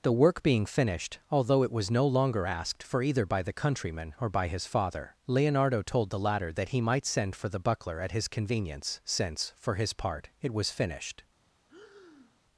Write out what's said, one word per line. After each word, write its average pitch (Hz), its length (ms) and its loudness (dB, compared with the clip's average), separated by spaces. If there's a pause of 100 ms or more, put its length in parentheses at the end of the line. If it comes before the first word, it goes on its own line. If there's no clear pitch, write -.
The 131 80 4
work 139 320 6
being 120 220 4
finished, 98 540 0 (120)
although 135 320 4
it 120 80 2
was 107 200 -2
no 120 160 4
longer 127 400 2
asked 85 360 -4
for 127 200 -2
either 131 240 2
by 95 160 0
the 95 100 -4
countryman 82 680 -4
or 117 80 0
by 92 180 0
his 85 180 -4
father, 90 520 -2 (100)
Leonardo 135 560 2
told 113 260 0
the 101 100 -4
latter 98 340 0
that 95 160 -2
he 127 120 0
might 120 240 0
send 101 300 -2
for - 140 -6
the 95 100 -4
buckler 92 400 -2
at 92 140 -4
his 113 160 -2
convenience, 101 720 -4
since, - 540 -4
for 110 180 -4
his 101 180 -2
part, - 360 -6 (120)
it 127 120 -4
was 107 180 -2
finished. - 540 -6 (1300)